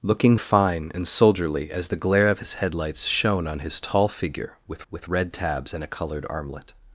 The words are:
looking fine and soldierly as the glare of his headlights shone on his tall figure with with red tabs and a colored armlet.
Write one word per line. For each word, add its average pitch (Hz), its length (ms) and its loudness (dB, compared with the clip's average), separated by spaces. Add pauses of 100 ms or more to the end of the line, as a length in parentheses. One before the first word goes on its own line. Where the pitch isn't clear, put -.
looking 113 320 4
fine 92 600 2
and 90 100 -4
soldierly 82 640 2
as 87 180 -6
the 92 80 -2
glare 98 320 4
of 101 100 0
his - 160 -8
headlights 82 480 -4
shone 92 460 0
on 76 100 -6
his 78 220 -4
tall 101 260 4
figure - 460 -6 (120)
with - 240 -12
with 82 220 -12
red 90 240 0
tabs 71 400 -4
and 80 100 -6
a 76 60 -10
colored 76 400 -6
armlet. 73 460 -8 (200)